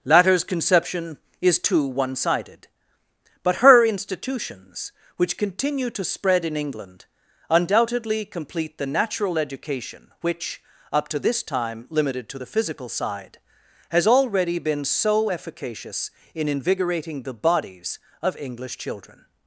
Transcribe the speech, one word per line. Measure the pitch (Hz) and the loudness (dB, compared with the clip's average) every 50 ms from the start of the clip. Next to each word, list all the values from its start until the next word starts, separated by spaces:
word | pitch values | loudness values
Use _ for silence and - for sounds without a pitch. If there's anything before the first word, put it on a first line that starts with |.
| _ | _
Latter's | 131 151 175 180 185 185 175 - | 8 6 8 8 6 4 2 2
conception | - 185 170 - - 185 170 170 - - 175 165 165 151 - _ _ _ _ | -2 -4 -2 2 4 4 4 4 2 -6 -6 -6 -8 -12 -14 _ _ _ _
is | 180 180 165 - | 0 2 2 2
too | - - 196 160 143 | -2 2 2 2 0
one | 135 127 135 131 127 131 | 0 -2 -2 -2 -2 -4
sided; | - - 175 151 120 101 - 90 87 - _ _ _ _ _ _ _ _ _ _ _ _ _ _ _ _ | -4 -2 -2 -2 -2 -4 -10 -18 _ -20 _ _ _ _ _ _ _ _ _ _ _ _ _ _ _ _
but | 180 185 | -2 0
her | - 240 277 254 240 233 | 6 8 10 10 10 8
institutions, | 226 208 196 - - 190 - - 254 269 240 - - 101 95 95 95 - - - - _ _ _ _ _ | 4 0 -4 -6 -8 -10 -8 -6 -6 -6 -6 -8 -10 -12 -16 -20 -18 -14 -12 -12 -12 _ _ _ _ _
which | - 180 175 - | -2 0 0 0
continue | - 214 202 180 - - 294 294 269 254 240 | -4 -4 -4 -2 -4 -2 -2 -2 -2 -4 -4
to | 247 - 190 | -4 -4 -6
spread | - - - - 190 185 180 170 | -6 -6 -2 2 2 2 4 2
in | 160 151 | 0 -2
England, | 151 147 147 123 107 101 92 92 92 - _ _ _ _ _ _ _ _ _ | -2 -4 -4 -6 -8 -12 -14 -16 -20 -20 _ _ _ _ _ _ _ _ _
undoubtedly | 160 175 180 170 196 226 233 226 240 240 220 220 220 220 208 | 4 4 4 4 4 4 4 2 -2 -6 -4 -4 -4 -4 -4
complete | _ - 180 151 - - 170 160 151 _ - | _ -8 -10 -8 -6 -4 -6 -6 -6 _ -6
the | 143 | -6
natural | 135 139 170 214 220 - - 214 190 170 | -2 0 -2 -2 -2 -2 -4 -2 -2 0
education | 160 151 135 139 131 - 156 143 127 - - - 65 60 _ _ _ | -2 -2 -4 -6 -10 -6 -6 -6 -6 -6 -12 -14 -18 -20 _ _ _
which, | - 170 170 - - - - - _ _ _ _ _ _ | -4 -4 -4 -4 -8 -10 -10 -12 _ _ _ _ _ _
up | - 151 147 - | -2 -2 -2 0
to | - 143 | -6 0
this | 120 220 233 - - | 0 0 -2 -2 -6
time | - 151 127 117 113 113 113 120 _ | -4 -4 -2 -2 -4 -6 -10 -12 _
limited | 160 151 151 139 123 127 117 - | -2 0 0 0 -2 -4 -8 -8
to | - | -10
the | 127 127 | -10 -10
physical | - - 214 220 165 151 - 131 | -4 -2 -2 -2 -2 -6 -8 -10
side, | 113 - - 139 110 101 101 95 92 - _ _ _ _ _ _ _ _ _ _ _ | -10 -6 -6 -4 -4 -6 -8 -10 -16 -20 _ _ _ _ _ _ _ _ _ _ _
has | - 175 165 | 0 2 4
already | 208 247 269 277 240 196 190 180 170 175 | 6 4 4 4 2 0 0 0 0 -2
been | 170 139 151 151 147 143 | -2 0 -2 -2 -2 -2
so | - - - - 214 214 214 220 214 | -2 -2 0 0 2 2 2 2 0
efficacious | 180 160 - 165 - - 143 123 113 - - 113 101 - - - _ _ _ _ | -2 -4 -6 -12 -10 -8 -8 -8 -8 -8 -12 -10 -8 -8 -10 -10 _ _ _ _
in | _ 160 156 | _ -2 -2
invigorating | 147 143 139 123 170 190 180 185 175 175 165 - 165 156 139 117 | 0 0 0 2 0 2 2 2 0 0 -2 -4 -6 -8 -8 -8
the | 135 120 | -8 -10
bodies | 107 - 165 175 160 139 98 92 90 - - - - _ _ _ _ | 0 2 2 2 2 0 -4 -14 -12 -10 -12 -12 -12 _ _ _ _
of | - 185 165 | -4 -4 -4
English | - 147 131 123 113 127 127 - | -4 -8 -8 -6 -6 -8 -10 -8
children. | - - 139 113 101 - - - _ _ _ _ _ _ | -8 -6 -6 -6 -8 -10 -18 -20 _ _ _ _ _ _